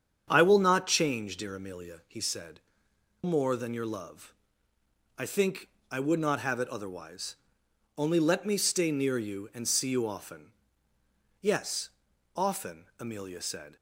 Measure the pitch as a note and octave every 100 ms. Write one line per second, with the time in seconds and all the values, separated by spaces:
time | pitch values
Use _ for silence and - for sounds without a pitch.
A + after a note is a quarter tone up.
0 | _ _ - D3+ F3+ G#3 F#3 F3+ F3+ -
1 | D#3 A#2+ G#2 F2+ G#2 F#2+ F#2+ F2+ F2 E2
2 | _ A2+ G2 G#2+ E2+ D#2 _ _ _ _
3 | _ _ F3+ D#3+ C3 B2 A#2+ A#2 A#2 G#2
4 | D#2+ D2+ - _ _ _ _ _ _ _
5 | _ - B2+ - G3 - - _ _ C3
6 | C#3+ E3 D3+ C#3 C3+ A#2+ B2+ A#2+ G2 F2
7 | D#2+ F2+ - - _ _ _ _ _ -
8 | D3+ E3+ D#3 F#3 G#3 G3+ - G3 E3 C#3+
9 | C3+ B2+ G#2 G2 G#2 A#2+ A2+ - C3 B2+
10 | A2 F#2+ - D#2+ D2+ _ _ _ _ _
11 | _ _ _ _ G3+ D#3+ - - - _
12 | _ _ _ - G3 F#3+ F#2 D#2+ E2+ _
13 | A#2 G#2+ F#2+ F2 - F2 D2+ D2+